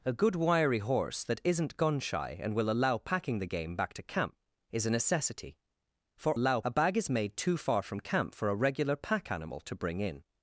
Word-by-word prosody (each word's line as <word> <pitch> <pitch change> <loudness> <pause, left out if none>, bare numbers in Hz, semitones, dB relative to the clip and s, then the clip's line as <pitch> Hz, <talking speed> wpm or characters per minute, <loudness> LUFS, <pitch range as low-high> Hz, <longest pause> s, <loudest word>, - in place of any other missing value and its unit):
A 130 - 0
good 210 - +3
wiry 165 -7 +4
horse 120 +6 0
that 120 - -2
isn't 170 -3 +1
gun 155 -3 +2
shy - - -3
and 105 0 -3
will 110 -1 +2
allow 125 +2 +3
packing 155 -3 -2
the 95 - -3
game 85 -2 -4
back - - -2
to - - -8
camp - - -2 0.4
is 115 -1 0
a - - +1
necessity, 125 +7 0 0.6
for 155 -6 0
allow 125 0 +3
a 125 - +1
bag 170 - +3
is 205 -10 +1
made 105 -4 -1
too 180 -1 +2
far 100 -9 +1
from 100 +1 -7
camp - - -1
for 105 - -1
a 100 - +1
regular 140 +4 +1
pack 210 - -2
animal 80 -4 -6
to - - -8
bring 90 +3 -4
in. 80 -10 -4
125 Hz, 220 wpm, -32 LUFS, 105-155 Hz, 0.6 s, wiry